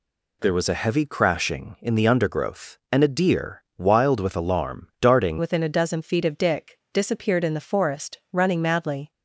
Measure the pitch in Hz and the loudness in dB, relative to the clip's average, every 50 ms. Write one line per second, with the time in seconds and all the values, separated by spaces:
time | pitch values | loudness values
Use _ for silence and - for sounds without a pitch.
0 | _ _ _ _ _ _ _ _ - 101 90 90 - - 87 - - 113 110 151 | _ _ _ _ _ _ _ _ 0 0 0 2 0 -2 -4 -2 -2 -2 0 -2
1 | 151 - - - 113 95 85 82 - - 80 67 67 104 107 _ - 120 113 110 | -4 -4 -2 0 2 2 2 0 -4 -4 -6 -6 -8 -14 -16 _ -4 -2 0 2
2 | 107 110 127 123 104 87 - 76 64 52 - - - - - _ _ _ - 135 | 2 2 2 2 0 0 -2 -4 -4 -4 -8 -12 -20 -20 -20 _ _ _ 2 2
3 | 147 147 127 139 180 180 113 71 - - - - _ _ _ - 90 95 107 113 | 2 2 2 0 2 2 2 0 -2 -8 -12 -18 _ _ _ -2 2 4 4 4
4 | 131 143 135 107 95 95 - 90 85 90 92 85 73 65 65 - - _ _ _ | 4 2 0 0 0 -2 -2 -2 -2 0 -2 -2 -2 -4 -8 -12 -16 _ _ _
5 | - 123 127 127 101 87 78 160 170 - - 165 165 156 151 170 170 165 175 165 | 4 6 6 6 4 0 -2 -2 -4 -2 -2 -2 -2 -2 -2 -2 -2 -2 -4 -6
6 | 156 - 180 175 165 165 147 _ 190 170 151 - _ - - _ _ _ _ 190 | -4 -2 -2 0 0 -2 -2 _ -2 -2 -2 -2 _ -16 -20 _ _ _ _ -2
7 | 202 - 226 - - 214 185 175 170 160 156 151 - - - 202 185 151 139 143 | -2 -2 -6 -4 -2 -2 0 0 0 0 -2 -4 -6 -2 -2 0 0 0 -2 -6
8 | - - - _ _ _ - 180 185 190 180 165 165 165 165 170 - 156 143 139 | -10 -14 -16 _ _ _ -2 0 0 2 2 0 0 0 0 0 -2 -4 -6 -6
9 | 147 - _ _ | -8 -14 _ _